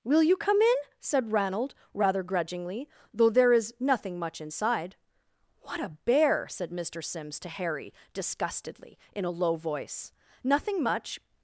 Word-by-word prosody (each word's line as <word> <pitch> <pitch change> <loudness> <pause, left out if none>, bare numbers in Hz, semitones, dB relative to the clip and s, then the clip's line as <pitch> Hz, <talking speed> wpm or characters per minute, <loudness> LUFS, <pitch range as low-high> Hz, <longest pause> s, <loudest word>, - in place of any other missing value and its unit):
"Will 300 +7 +5
you 350 +4 +6
come 410 +1 +3
in?" 465 +3 +7 0.2
said 260 -6 0
Ranald, 215 +5 0 0.2
rather 195 -2 +2
grudgingly, 180 - -4 0.2
"though 230 -1 +6
there 245 +2 +7
is 230 0 +3
nothing 240 -9 0
much 165 -2 -6
inside." 180 +4 -2 0.7
"What - - -7
a - - -4
bear," 255 - +3
said 180 -2 -6
Mister 170 -1 -5
Sims 150 -2 -6
to 180 - -9
Harry, 165 -2 -5 0.2
disgustedly, - - -5
in 200 -3 -4
a 175 - -1
low 170 -1 0
voice. 160 -2 -6 0.3
"Nothing 295 - +1
much - - -1
200 Hz, 150 wpm, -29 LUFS, 175-265 Hz, 0.7 s, in